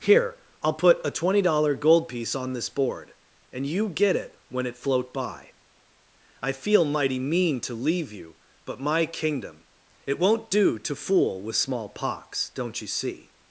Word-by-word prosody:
Here, 480 Hz, +2 st, +5 dB, 0.3 s
I'll -, -, +2 dB
put -, -, +5 dB
a -, -, 0 dB
twenty 195 Hz, +4 st, +2 dB
dollar 150 Hz, -4 st, +3 dB
gold 160 Hz, +4 st, +5 dB
piece 120 Hz, -5 st, -4 dB
on 130 Hz, -1 st, -4 dB
this 120 Hz, -2 st, -3 dB
board, 135 Hz, -2 st, -3 dB, 0.4 s
and 135 Hz, +2 st, -4 dB
you 195 Hz, +9 st, 0 dB
get 195 Hz, +1 st, +2 dB
it -, -, -6 dB
when 125 Hz, 0 st, -3 dB
it 125 Hz, -1 st, -5 dB
float 125 Hz, 0 st, -1 dB
by. 130 Hz, -2 st, -7 dB, 0.9 s
I 135 Hz, +2 st, -1 dB
feel 170 Hz, +6 st, +3 dB
mighty 140 Hz, -3 st, 0 dB
mean 155 Hz, 0 st, +1 dB
to 120 Hz, -, -4 dB
leave 155 Hz, +3 st, -1 dB
you; 80 Hz, -6 st, -14 dB, 0.3 s
but -, -, -8 dB
my 155 Hz, +4 st, +2 dB
kingdom! 145 Hz, -, -4 dB, 0.4 s
it 140 Hz, -, 0 dB
won't 220 Hz, +5 st, +2 dB
do 200 Hz, -, +3 dB
to 145 Hz, +7 st, -4 dB
fool 140 Hz, -, +1 dB
with 110 Hz, +1 st, -6 dB
small 120 Hz, -5 st, 0 dB
pox, -, -, -4 dB
don't -, -, -5 dB
you -, -, -10 dB
see?" -, -, -4 dB
145 Hz, 180 wpm, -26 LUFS, 125-175 Hz, 0.9 s, Here